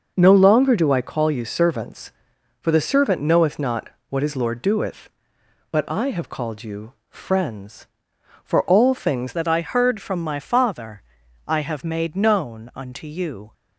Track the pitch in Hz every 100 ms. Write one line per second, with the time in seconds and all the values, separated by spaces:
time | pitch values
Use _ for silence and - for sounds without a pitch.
0 | _ - 180 196 190 226 269 208 156 131
1 | - 156 156 139 113 - 170 131 - -
2 | - _ _ _ _ _ - 156 - 277
3 | 269 185 151 170 156 - 139 117 - _
4 | _ 135 151 143 117 120 190 214 107 -
5 | - _ _ _ _ _ _ 156 - 175
6 | 269 185 - - 117 107 110 101 110 _
7 | _ - - 190 156 107 101 - - _
8 | _ _ _ _ _ 165 - 190 254 262
9 | 175 127 123 175 165 165 160 247 247 214
10 | - 180 165 143 - 247 247 165 113 107
11 | _ _ _ _ - 156 147 151 165 165
12 | 165 170 214 208 131 110 113 - 127 123
13 | 151 160 175 104 107 _ _